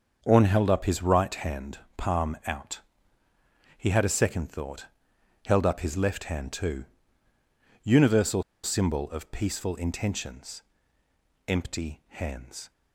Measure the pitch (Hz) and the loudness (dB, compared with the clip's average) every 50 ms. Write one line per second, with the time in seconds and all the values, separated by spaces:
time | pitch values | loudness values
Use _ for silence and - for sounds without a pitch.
0 | _ _ _ _ _ 117 113 117 110 95 98 107 104 98 95 - - 101 87 - | _ _ _ _ _ 6 6 6 8 6 4 4 4 4 2 2 2 -2 -2 0
1 | 87 90 92 90 95 - - - - 80 73 69 69 71 69 - - _ _ - | 2 4 4 4 4 0 -6 -8 -6 -6 -6 -6 -10 -12 -14 -16 -20 _ _ -6
2 | - 98 90 85 82 78 78 - - - 78 71 - _ - - _ _ _ _ | -4 -2 0 0 0 -2 -4 -6 -6 -8 -8 -8 -10 _ -16 -18 _ _ _ _
3 | _ _ _ _ _ _ _ _ _ _ _ _ _ _ - _ - 104 90 110 | _ _ _ _ _ _ _ _ _ _ _ _ _ _ -20 _ -2 2 2 4
4 | 101 101 - - - - - 92 78 - - 80 73 69 71 - - - _ _ | 2 2 2 2 0 0 0 -4 -6 -6 -8 -10 -10 -8 -10 -14 -18 -20 _ _
5 | _ _ _ _ _ _ _ _ _ - 101 101 92 90 82 - - 82 78 92 | _ _ _ _ _ _ _ _ _ 2 2 4 4 2 0 0 -4 -4 -2 0
6 | 95 98 92 - - - 87 73 67 67 - - 92 85 71 67 65 _ _ _ | -2 -2 -2 -4 -8 -8 -6 -6 -6 -8 -8 -6 -4 -4 -4 -6 -12 _ _ _
7 | _ _ _ _ _ _ _ _ _ _ _ _ _ _ _ _ _ 101 113 147 | _ _ _ _ _ _ _ _ _ _ _ _ _ _ _ _ _ 6 6 8
8 | 151 117 110 110 98 - - 95 90 _ _ _ - - - 110 95 90 76 71 | 8 8 6 4 4 2 0 -2 -4 _ _ _ -8 -4 0 0 0 2 0 -2
9 | 73 - 82 78 - _ - - 107 95 - - - 95 87 80 87 87 - - | -4 -6 -8 -10 -10 _ -6 -4 -4 -4 -4 -4 -6 -6 -4 -2 -4 -4 -4 -2
10 | - 104 95 - - 69 64 65 - - - - _ _ _ _ _ _ _ _ | -4 -4 -4 -4 -8 -10 -14 -16 -18 -18 -18 -20 _ _ _ _ _ _ _ _
11 | _ _ _ _ _ _ _ _ _ - 95 90 - - - 87 82 78 73 _ | _ _ _ _ _ _ _ _ _ -2 -2 -2 -2 -4 -8 -8 -8 -8 -10 _
12 | _ _ - - 87 76 67 65 62 62 - - - - _ _ _ _ | _ _ -10 -8 -8 -6 -6 -10 -14 -16 -16 -18 -18 -18 _ _ _ _